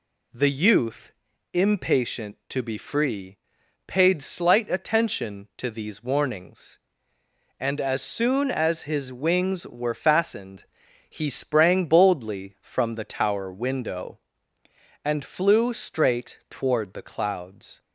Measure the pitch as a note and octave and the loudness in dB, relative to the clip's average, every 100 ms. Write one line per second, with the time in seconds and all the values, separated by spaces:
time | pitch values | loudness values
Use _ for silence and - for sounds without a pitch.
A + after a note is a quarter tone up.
0 | _ _ _ A#2 C#3+ C3+ F#3+ F#3+ A2+ - | _ _ _ 0 0 4 4 4 2 -6
1 | - _ _ _ _ F3 G3+ G#3 - C#3 | -20 _ _ _ _ 2 2 2 2 2
2 | A#2+ - G#2 - _ C3 A#2 G#2+ - D3 | 2 -4 -8 -10 _ -4 -4 -8 -4 -2
3 | D3 G#2 F#2+ G2 _ _ _ _ - F#3+ | -2 -4 -10 -18 _ _ _ _ -6 2
4 | F#3 E3 - - F3 G#3 - F3+ - A3 | 4 2 -4 0 2 2 2 -6 0 0
5 | A3+ - A2 G2+ G2+ - B2+ A2 G#2+ G2+ | 0 -2 -4 -6 -14 -8 -6 -4 -8 -8
6 | A#2+ C#3 C#3+ G2 F#2+ G#2+ - - _ _ | -2 0 0 -4 -12 -18 -18 -18 _ _
7 | _ _ _ _ _ _ C3+ C#3+ C3+ C3+ | _ _ _ _ _ _ -4 -2 -2 0
8 | - - A#3+ C4 C#4 - D#3+ E3 - D3+ | -2 0 2 2 0 0 0 0 -2 -4
9 | C3 B2 D#3 F3+ F#3+ F#3 - A#2+ A#2+ A2+ | -4 -4 0 2 0 -2 -8 -4 -4 0
10 | D#3+ D#3 E3 A2 F#2+ F#2+ - _ _ _ | 2 2 0 -10 -12 -16 -20 _ _ _
11 | _ - D3+ - - D3+ E3 F#3 D#3+ E3 | _ -6 -2 -2 2 4 6 4 4 6
12 | F#3+ E3 A2 G2+ F#2+ _ - - A#2 A2+ | 6 4 -2 -6 -8 _ -6 -2 -2 -2
13 | G#2 - G#2+ G2+ F#2+ F#2+ B2 C3+ G#2+ F#2 | -8 -2 0 0 -4 -4 -4 -2 -4 -6
14 | G2 G#2 _ _ _ _ _ _ _ _ | -8 -14 _ _ _ _ _ _ _ _
15 | D3 D3+ - - G3 A3 A#3+ A3+ - - | -2 -2 -4 0 4 4 4 0 -4 2
16 | C#3+ A#2+ - - _ - C3 A#2+ G2+ G2+ | 2 2 -6 -14 _ -4 0 0 -2 -10
17 | - - G#2+ F#2+ F2+ G2+ - - _ | -10 -4 -4 -4 -10 -14 -16 -16 _